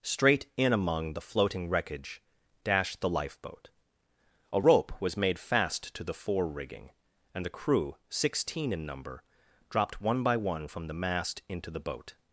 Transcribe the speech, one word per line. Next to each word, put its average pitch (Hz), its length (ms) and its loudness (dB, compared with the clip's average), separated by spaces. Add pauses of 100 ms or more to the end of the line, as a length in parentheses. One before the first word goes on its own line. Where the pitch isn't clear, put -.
Straight 139 440 4 (100)
in 127 160 6
among 82 400 2
the 82 80 -6
floating 98 480 2
wreckage 80 540 -2 (400)
dashed 95 380 0
the 92 80 2
lifeboat, - 600 -4 (840)
a 101 80 2
rope 131 420 6
was 95 160 -2
made 95 220 2
fast - 560 -2
to - 100 -8
the 85 100 -6
fore 95 320 0
rigging, 71 440 -10 (440)
and 92 120 -6
the - 100 -8
crew, 87 400 0 (140)
sixteen - 640 -4
in 80 100 -6
number, 67 380 -10 (480)
dropped - 320 -2
one 117 200 2
by 123 140 2
one 87 320 -2
from 82 220 -8
the 78 100 -6
mast 90 500 -2
into 87 220 -6
the 80 100 -8
boat. 69 360 -10 (160)